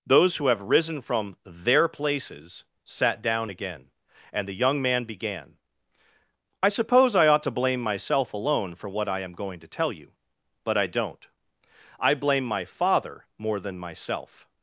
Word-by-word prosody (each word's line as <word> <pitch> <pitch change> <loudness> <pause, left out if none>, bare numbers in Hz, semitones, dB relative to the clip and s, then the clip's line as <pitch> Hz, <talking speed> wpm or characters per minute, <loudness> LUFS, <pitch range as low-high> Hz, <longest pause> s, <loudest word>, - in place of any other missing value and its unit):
Those 175 +6 +6
who 145 - -1
have 120 -5 +3
risen 155 +8 +2
from 110 -6 -3
their 100 - +3
places 140 - -5 0.2
sat - - 0
down 115 -2 -1
again, 90 -8 -9 0.4
and 100 -1 -3
the - - -5
young 130 +7 +2
man 125 -2 +2
began." 100 - -7 1.0
I 195 - +6
suppose 245 +3 +5
I 160 -4 +7
ought 150 0 +5
to - - 0
blame 130 0 0
myself 110 +4 0
alone 105 -5 -1
for 100 +3 -10
what 105 +2 -3
I 95 0 -2
am 90 -2 -8
going 95 -2 -8
to 80 - -19
tell 160 -5 -1
you, 75 -6 -17 0.5
but - - 0
I - - +3
don't. - - -4 0.8
I - - +5
blame 140 -2 +1
my 100 -6 -2
father 90 - -1
more 110 -2 -3
than 95 -1 -7
myself. 85 -2 -7
110 Hz, 170 wpm, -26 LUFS, 95-140 Hz, 1.0 s, I